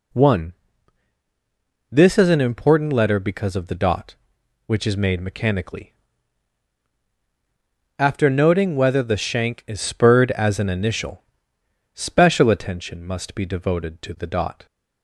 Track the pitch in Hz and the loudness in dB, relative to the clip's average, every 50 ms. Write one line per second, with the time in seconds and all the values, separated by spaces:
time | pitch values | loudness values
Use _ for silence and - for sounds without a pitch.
0 | _ _ _ 123 135 143 120 87 82 85 - _ _ _ _ _ _ _ _ _ | _ _ _ 4 4 4 4 2 -4 -10 -16 _ _ _ _ _ _ _ _ _
1 | _ _ _ _ _ _ _ _ _ _ _ _ _ _ _ _ _ _ 117 135 | _ _ _ _ _ _ _ _ _ _ _ _ _ _ _ _ _ _ 4 4
2 | 170 190 - - 190 175 170 147 131 120 117 - - 143 156 156 151 151 139 120 | 4 6 6 4 2 4 2 2 0 -2 -4 0 2 2 2 2 2 0 0 0
3 | 110 104 104 101 95 104 95 - 107 98 90 101 87 - 87 90 98 92 82 - | 2 2 0 -2 -2 -6 -8 -6 -8 -6 -6 -6 -6 -6 -6 -2 0 -2 -2 -2
4 | - - - _ _ _ _ _ _ _ _ _ _ - 113 104 - 113 101 101 | -6 -20 -20 _ _ _ _ _ _ _ _ _ _ -6 -4 -4 -2 -4 -2 -2
5 | 101 95 92 87 92 95 _ - 117 110 101 92 87 - - - - _ _ _ | -2 -2 -2 -4 -6 -12 _ -4 -4 -2 -2 -2 -6 -8 -14 -16 -16 _ _ _
6 | _ _ _ _ _ _ _ _ _ _ _ _ _ _ _ _ _ _ _ _ | _ _ _ _ _ _ _ _ _ _ _ _ _ _ _ _ _ _ _ _
7 | _ _ _ _ _ _ _ _ _ _ _ _ _ _ _ _ _ _ _ - | _ _ _ _ _ _ _ _ _ _ _ _ _ _ _ _ _ _ _ -2
8 | 139 143 135 - 151 139 131 135 147 165 175 190 196 185 156 131 131 131 131 139 | -2 -2 0 2 0 2 2 4 4 4 4 2 0 -2 0 0 0 2 2 0
9 | 127 113 107 95 - - - 120 117 117 117 - _ - 107 - - - - _ | -2 -2 -4 -4 -4 -6 -4 -2 -4 -4 -6 -8 _ -12 -12 -10 -10 -12 -2 _
10 | 123 117 120 127 123 113 - - 110 107 101 - 104 98 90 90 98 113 110 - | 6 6 6 6 4 2 0 -2 0 0 0 0 -2 -4 -4 -2 -4 -4 -4 -4
11 | - - - _ _ _ _ _ _ _ _ _ _ _ _ _ _ _ _ - | -8 -10 -12 _ _ _ _ _ _ _ _ _ _ _ _ _ _ _ _ -14
12 | - - _ - 175 170 - - 147 113 101 - - - 92 90 - - - 85 | -14 -2 _ 4 4 4 4 4 2 2 2 0 -2 -10 -10 -10 -12 -14 -14 -14
13 | 85 87 92 90 - - - - 98 92 98 90 - 98 90 87 80 82 80 _ | -10 -10 -10 -10 -10 -12 -8 -8 -6 -6 -6 -6 -4 -4 -4 -4 -6 -8 -12 _
14 | - - 87 _ 87 85 - 87 85 85 - _ _ _ _ _ _ _ _ _ | -16 -16 -12 _ -10 -6 -6 -4 -6 -6 -8 _ _ _ _ _ _ _ _ _